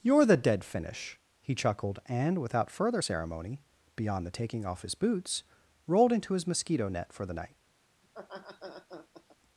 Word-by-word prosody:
"You're 285 +5 +8
the 205 - +9
dead 115 - +2
finish!" - - -8 0.2
he 135 - -3
chuckled, 100 -3 -1
and 140 +9 0
without 135 -8 -1
further 230 +4 0
ceremony, 80 - -4 0.3
beyond 100 -7 -3
the 90 - -9
taking 115 -1 -5
off 90 0 -6
his - - -4
boots, 200 -3 0 0.4
rolled 230 +9 +7
into 200 -4 +1
his 180 -1 -1
mosquito 160 - 0
net 85 -3 -6
for - - -8
the - - -7
night. - - -10
125 Hz, 150 wpm, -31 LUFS, -, 0.4 s, the